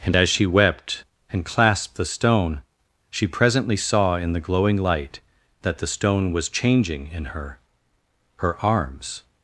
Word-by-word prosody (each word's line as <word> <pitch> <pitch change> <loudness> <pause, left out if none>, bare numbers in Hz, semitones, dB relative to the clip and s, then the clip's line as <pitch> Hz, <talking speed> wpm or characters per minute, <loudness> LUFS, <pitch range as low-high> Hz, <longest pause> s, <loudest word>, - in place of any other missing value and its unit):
And 90 0 +2
as 90 0 +6
she 100 +3 +3
wept 95 -2 +2 0.3
and 95 -3 -4
clasped 110 -1 +2
the - - -3
stone 95 -11 +1 0.5
she - - -1
presently 120 -2 +2
saw 95 -2 +2
in 85 -1 -3
the 85 - -2
glowing 95 +5 +1
light 85 -7 -2 0.4
that - - -3
the - - -5
stone 100 -3 0
was 85 0 -2
changing 100 - +1
in 80 -1 -9
her 75 -2 -11 0.8
her 85 -2 -2
arms. 95 -12 -2
90 Hz, 155 wpm, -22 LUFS, 85-105 Hz, 0.8 s, as